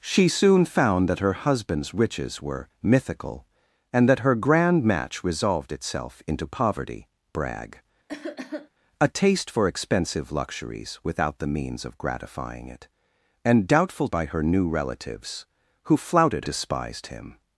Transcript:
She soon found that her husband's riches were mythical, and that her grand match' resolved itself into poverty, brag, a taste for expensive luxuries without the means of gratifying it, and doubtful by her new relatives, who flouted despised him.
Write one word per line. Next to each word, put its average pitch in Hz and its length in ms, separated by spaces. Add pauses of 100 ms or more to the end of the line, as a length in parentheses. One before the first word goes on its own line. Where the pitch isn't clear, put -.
She - 240
soon 190 380
found 98 420
that 87 120
her 98 140
husband's 98 600
riches 90 480
were 67 260 (140)
mythical, 95 640 (480)
and 123 160
that 123 160
her 135 80
grand 160 500
match' 87 400
resolved 87 480
itself - 540
into 78 220
poverty, 67 600 (260)
brag, 57 460 (1200)
a 147 80
taste 196 420
for 101 200
expensive 80 640
luxuries 57 680
without 80 360
the 73 100
means 67 380
of 64 120
gratifying 62 720
it, 62 220 (520)
and 117 260
doubtful 156 420
by 82 160
her 78 160
new 87 260
relatives, 65 760 (380)
who 156 120
flouted 156 500
despised 64 640
him. - 300 (200)